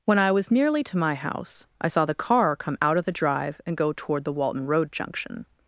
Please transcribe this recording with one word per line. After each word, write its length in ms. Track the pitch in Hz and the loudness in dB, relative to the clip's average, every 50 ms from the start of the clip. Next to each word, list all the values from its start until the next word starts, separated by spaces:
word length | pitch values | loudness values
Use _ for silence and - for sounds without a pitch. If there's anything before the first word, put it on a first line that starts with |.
| _ | _
"When 120 | - 208 | 4 4
I 140 | 202 196 190 | 4 4 4
was 180 | 190 202 196 - | 4 2 2 2
nearly 340 | 233 254 285 302 302 302 285 | 4 4 4 4 2 0 -2
to 120 | - - | -2 -2
my 160 | 180 165 156 147 | 0 0 0 0
house, 540 | 135 143 - - - - - - - - _ _ _ | -2 -4 -6 -6 -6 -8 -10 -14 -18 -20 _ _ _
I 80 | - | -4
saw 200 | 165 - 165 156 | 0 2 2 2
the 100 | 151 151 | 2 0
car 400 | - - - 233 247 214 156 143 | -4 0 2 4 4 4 4 2
come 220 | _ - 160 143 - | _ -4 -6 -2 0
out 160 | 147 151 160 | 2 2 2
of 80 | 175 170 | 2 0
the 60 | 190 | -2
drive 500 | 175 - 160 147 139 139 143 147 139 - - | -2 0 0 0 0 0 -2 -6 -8 -8 -6
and 100 | 170 170 | -6 -2
go 160 | - 156 151 | 0 0 -2
toward 300 | 151 - - - 151 143 | -2 -4 -4 -2 -2 -2
the 100 | 143 151 | -2 -4
Walton 320 | 143 143 139 131 127 135 131 | -2 0 -2 -2 -2 -2 -2
Road 280 | 139 151 165 160 147 | 0 0 0 0 -2
junction." 520 | - - - - - - - - - - - _ _ _ _ | -6 -10 -10 -8 -8 -10 -10 -10 -10 -12 -12 _ _ _ _